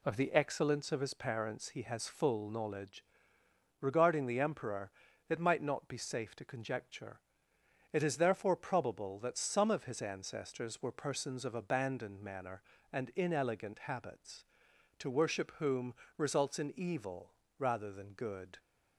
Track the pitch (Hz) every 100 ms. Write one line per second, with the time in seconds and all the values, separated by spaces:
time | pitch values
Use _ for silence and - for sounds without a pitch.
0 | - 104 135 156 143 - 147 147 - 143
1 | 135 - 135 113 110 113 - 139 113 117
2 | - - 151 110 104 110 107 101 98 -
3 | _ _ _ _ _ _ _ _ 135 156
4 | 170 156 127 120 147 147 117 98 98 _
5 | - _ _ 160 175 165 143 139 - 120
6 | - 127 107 - - 117 110 127 - -
7 | 110 - _ _ _ _ _ _ _ 156
8 | 147 127 175 190 202 175 - 185 131 98
9 | 98 98 123 - - 202 214 175 - 113
10 | 107 98 95 107 101 - 117 - 123 -
11 | 143 131 143 127 127 117 101 131 135 131
12 | 107 98 101 98 92 95 _ - _ -
13 | 131 - 180 156 127 113 104 107 - 123
14 | 98 - - - _ _ _ _ _ _
15 | 143 127 160 - - - 147 127 123 -
16 | - - 147 156 143 - 147 - 175 165
17 | 98 90 90 _ _ _ 131 117 104 98
18 | 101 98 113 95 92 - _ _ _